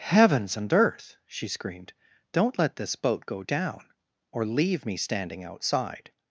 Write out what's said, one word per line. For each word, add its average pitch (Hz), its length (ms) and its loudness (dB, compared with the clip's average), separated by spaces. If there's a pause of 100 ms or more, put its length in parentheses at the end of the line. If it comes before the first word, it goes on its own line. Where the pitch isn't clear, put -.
"Heavens 165 560 6
and 104 160 -2
earth!" - 540 2
she - 200 -10
screamed; 92 460 -10 (400)
"don't 220 260 2
let 160 180 0
this - 200 -6
boat 117 320 -2
go 98 160 -6
down 147 480 -6 (420)
or 117 140 -2
leave 147 400 0
me 101 120 -4
standing 90 460 -6
outside!" 90 680 -6 (200)